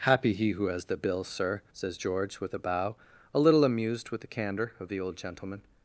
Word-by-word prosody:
"Happy 130 -4 +6
he 110 +2 +2
who 100 +1 -1
has 90 -1 -2
the - - -2
bill, 95 +1 -1
sir!" 100 +2 -2
says 90 -2 -5
George, 95 +3 -2
with 95 - -6
a - - -4
bow, 90 +4 -1 0.4
a - - +4
little 155 -1 +9
amused 115 -2 +1
with 115 - -5
the - - -14
candour 110 +1 -3
of 95 - -11
the 100 -1 -3
old 95 -2 -5
gentleman. 95 +3 -9
100 Hz, 225 wpm, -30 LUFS, 95-115 Hz, 0.4 s, little